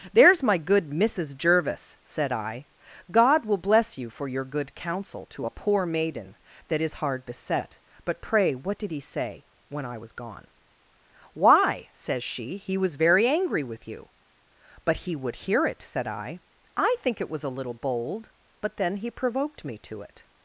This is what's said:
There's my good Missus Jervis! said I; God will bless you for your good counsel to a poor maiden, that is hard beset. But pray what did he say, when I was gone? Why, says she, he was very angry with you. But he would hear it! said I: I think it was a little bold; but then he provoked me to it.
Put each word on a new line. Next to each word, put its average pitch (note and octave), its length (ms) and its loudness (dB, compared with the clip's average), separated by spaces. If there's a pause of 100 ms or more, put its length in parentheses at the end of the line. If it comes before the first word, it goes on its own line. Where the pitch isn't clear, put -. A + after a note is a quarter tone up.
(120)
There's D#4+ 280 8
my G#3+ 160 2
good E3 340 2
Missus D#3+ 440 0
Jervis! E3 640 2
said C#3+ 300 -2
I; A2+ 360 -6 (440)
God A#3+ 340 6
will G#3 140 0
bless G#3 400 2
you A#2+ 100 -6
for C#3 180 -6
your C3 180 -2
good C#3 280 -4
counsel F3 540 -8
to B2+ 200 -6
a A2+ 60 -2
poor G3 380 0
maiden, D#3+ 500 -4 (300)
that D#3 140 0
is D#3+ 140 0
hard C3+ 300 -2
beset. - 540 -4 (240)
But E3+ 160 -4
pray F#3+ 340 2
what D3+ 240 -6
did G3 120 -6
he D3+ 100 -6
say, C3+ 460 -6 (220)
when C#3+ 180 -6
I B2 100 -8
was A2 160 -12
gone? A#2 360 -14 (840)
Why, G3 600 4
says C3 300 -2
she, C3 360 -6
he F#3+ 180 -4
was F#3 200 0
very F3 300 6
angry C4+ 380 0
with A#2 240 -10
you. G#2 220 -12 (760)
But D#3+ 140 2
he F3 180 -4
would C3 200 -4
hear C4 300 0
it! - 140 -4
said B2 260 -4
I: A2 340 -8 (360)
I G#4 240 2
think A#3 200 -2
it F3+ 100 -4
was D3+ 140 -4
a C3 120 -4
little B2+ 180 -6
bold; C3 580 -4 (280)
but - 160 -6
then F#3+ 220 -2
he A3+ 120 -6
provoked C4 540 -4
me A#2+ 140 -8
to G#2 240 -12
it. - 240 -16 (180)